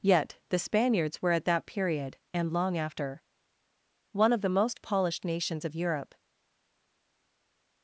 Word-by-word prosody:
Yet 185 -6 +4
the 180 - +2
Spaniards 210 -5 +1
were 180 - +3
at 165 -2 +1
that 170 -2 +2
period, 160 -9 -2 0.2
and 170 -2 -1
long 175 +2 +1
after, 150 -4 -4 0.9
one 220 +4 +5
of 235 - +1
the 195 - +1
most 205 +6 +1
polished 190 -5 0
nations 170 -2 -2
of 165 -1 -5
Europe. 165 -4 -2
175 Hz, 140 wpm, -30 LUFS, 160-195 Hz, 0.9 s, one